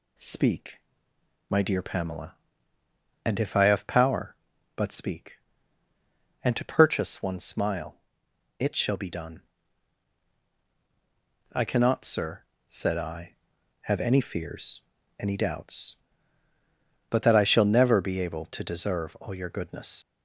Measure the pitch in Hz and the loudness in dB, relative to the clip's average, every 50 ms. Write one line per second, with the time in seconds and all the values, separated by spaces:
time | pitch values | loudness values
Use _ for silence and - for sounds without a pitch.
0 | _ _ _ _ - - - - 151 123 87 - _ - - _ _ _ _ _ | _ _ _ _ -4 -4 0 2 2 0 0 -2 _ -18 -20 _ _ _ _ _
1 | _ _ _ _ _ _ _ _ _ _ 104 101 98 101 98 92 92 - - 90 | _ _ _ _ _ _ _ _ _ _ 0 0 2 2 0 -2 -2 -2 -4 -4
2 | 85 82 78 78 78 78 - _ _ _ _ _ _ _ _ _ _ _ _ _ | -2 -4 -6 -8 -10 -12 -16 _ _ _ _ _ _ _ _ _ _ _ _ _
3 | _ _ _ _ _ - 101 98 110 - - 104 98 101 104 - - - - 123 | _ _ _ _ _ -2 0 0 -2 0 4 6 6 6 6 4 0 2 4 4
4 | 127 135 123 92 87 - - _ _ _ _ _ _ _ _ - 104 - - - | 4 4 0 -4 -6 -8 -16 _ _ _ _ _ _ _ _ -4 -2 -2 -2 -4
5 | - 104 85 80 _ - - _ _ _ _ _ _ _ _ _ _ _ _ _ | -2 -4 -6 -6 _ -20 -20 _ _ _ _ _ _ _ _ _ _ _ _ _
6 | _ _ _ _ _ _ _ _ - 123 117 - - - - - 160 156 - - | _ _ _ _ _ _ _ _ -2 -2 -2 -2 -8 0 6 6 6 6 6 -2
7 | - - - - - 95 92 90 - - - 113 101 104 101 87 78 - - _ | -2 -2 -4 -4 -4 -6 -4 -4 -4 -4 -2 -2 -2 -2 -2 -4 -6 -10 -14 _
8 | _ _ _ _ _ _ _ _ _ _ _ _ 123 143 - - - - 104 95 | _ _ _ _ _ _ _ _ _ _ _ _ -4 -4 -2 -2 -2 -2 -2 -4
9 | 98 90 87 87 80 80 82 85 _ _ _ _ _ _ _ _ _ _ _ _ | -4 -8 -6 -8 -10 -10 -14 -16 _ _ _ _ _ _ _ _ _ _ _ _
10 | _ _ _ _ _ _ _ _ _ _ _ _ _ _ _ _ _ _ _ _ | _ _ _ _ _ _ _ _ _ _ _ _ _ _ _ _ _ _ _ _
11 | _ _ _ _ _ _ _ _ _ _ - - 117 - - 120 123 123 - - | _ _ _ _ _ _ _ _ _ _ -4 -4 -4 0 2 2 4 4 2 0
12 | - - - - 82 80 - - _ _ _ _ _ _ - - - 87 82 82 | -2 -2 -2 -2 -2 -6 -8 -12 _ _ _ _ _ _ -8 -2 0 0 0 0
13 | 80 78 82 85 85 - _ _ _ _ _ _ _ _ _ _ - - 104 87 | -4 -6 -8 -10 -12 -14 _ _ _ _ _ _ _ _ _ _ -4 -4 -2 0
14 | 90 117 127 139 131 - - 85 82 80 80 - - - - - _ _ _ _ | 2 2 2 0 0 -2 -6 -8 -6 -6 -10 -10 -8 -8 -8 -10 _ _ _ _
15 | _ _ _ - - 101 101 98 113 90 76 - - - - - - - - _ | _ _ _ -6 -4 -4 -2 -2 -2 -4 -4 -6 -8 -6 -4 -2 -2 -2 -4 _
16 | _ _ _ _ _ _ _ _ _ _ _ _ _ _ _ _ _ _ _ _ | _ _ _ _ _ _ _ _ _ _ _ _ _ _ _ _ _ _ _ _
17 | _ _ - 113 - 120 113 107 104 - - 117 107 104 107 120 131 123 120 101 | _ _ -2 4 4 6 6 6 6 6 6 6 6 6 6 4 6 6 4 2
18 | 87 98 92 92 90 87 82 80 82 _ - - 101 - 87 85 - 104 92 87 | 2 0 -4 -2 -4 -4 -4 -8 -8 _ -10 -8 -6 -6 -4 -4 -2 -2 -2 -2
19 | 82 78 - - - - 98 92 90 87 - 101 90 85 - - - - - - | -4 -6 -10 -14 -12 -10 -8 -8 -8 -8 -6 -8 -8 -8 -10 -10 -8 -6 -6 -6
20 | - _ _ _ | -8 _ _ _